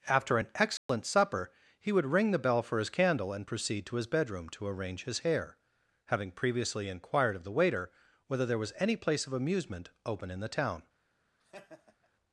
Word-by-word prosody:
After 135 Hz, -3 st, +4 dB
an 115 Hz, -, 0 dB
excellent 140 Hz, -, +1 dB
supper 200 Hz, 0 st, +3 dB, 0.3 s
he 210 Hz, -, -3 dB
would 185 Hz, -8 st, +4 dB
ring 190 Hz, +8 st, +4 dB
the 175 Hz, -, +3 dB
bell 120 Hz, -3 st, +3 dB
for 120 Hz, -1 st, -2 dB
his 110 Hz, 0 st, 0 dB
candle 170 Hz, -, +3 dB
and 100 Hz, 0 st, -7 dB
proceed 110 Hz, -2 st, -3 dB
to 120 Hz, -, -6 dB
his 120 Hz, -2 st, -2 dB
bedroom 105 Hz, -, -1 dB
to 100 Hz, +4 st, -8 dB
arrange 95 Hz, -2 st, -6 dB
his 125 Hz, -3 st, -2 dB
hair, 165 Hz, -1 st, -1 dB, 0.5 s
having 100 Hz, -2 st, -1 dB
previously 120 Hz, -2 st, -1 dB
inquired 105 Hz, +5 st, +1 dB
of 90 Hz, -, -11 dB
the 100 Hz, -, -9 dB
waiter 175 Hz, +4 st, +2 dB, 0.4 s
whether 130 Hz, -2 st, 0 dB
there 120 Hz, -1 st, +1 dB
was 110 Hz, -1 st, -4 dB
any 210 Hz, +5 st, +2 dB
place 155 Hz, -8 st, 0 dB
of 135 Hz, -, -10 dB
amusement 130 Hz, -, -2 dB, 0.2 s
open 105 Hz, -5 st, -5 dB
in 90 Hz, +1 st, -8 dB
the 110 Hz, -, -5 dB
town. -, -, -2 dB
120 Hz, 185 wpm, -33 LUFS, 100-160 Hz, 0.5 s, After